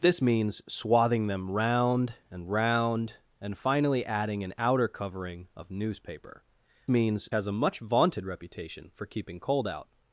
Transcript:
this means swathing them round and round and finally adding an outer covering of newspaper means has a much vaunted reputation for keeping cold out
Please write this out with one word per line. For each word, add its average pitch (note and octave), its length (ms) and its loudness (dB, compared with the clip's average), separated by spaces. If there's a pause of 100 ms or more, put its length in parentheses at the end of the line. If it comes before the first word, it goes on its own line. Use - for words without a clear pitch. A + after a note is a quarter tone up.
this E3+ 180 6
means A2+ 480 2
swathing A#2 600 4
them F#2+ 240 -2
round B2 640 2 (160)
and F2 180 -10
round A#2 680 0 (220)
and G2+ 180 -6
finally C#3 460 2
adding G#2+ 400 -2
an F#2 140 -6
outer B2 300 2
covering F2+ 680 -8
of E2+ 140 -14
newspaper F#2+ 720 -8 (440)
means A2+ 440 2
has G#2 160 0
a G2+ 60 -2
much B2 280 -2
vaunted A#2+ 460 2
reputation F2 680 -12
for G2+ 120 -10
keeping F2 320 -8
cold C3+ 300 -2
out D2+ 220 -10 (220)